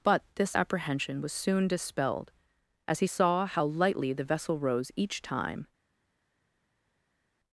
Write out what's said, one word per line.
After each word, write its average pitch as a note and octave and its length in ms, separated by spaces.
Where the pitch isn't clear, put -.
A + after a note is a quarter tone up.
But G3+ 200
this G3 200
apprehension D3 680
was D3 120
soon F#3+ 340
dispelled, C#3 640
as D#3 140
he F#3+ 60
saw F3+ 420
how E3+ 180
lightly D3+ 480
the C#3 120
vessel D#3 340
rose B2+ 360
each - 280
time. - 440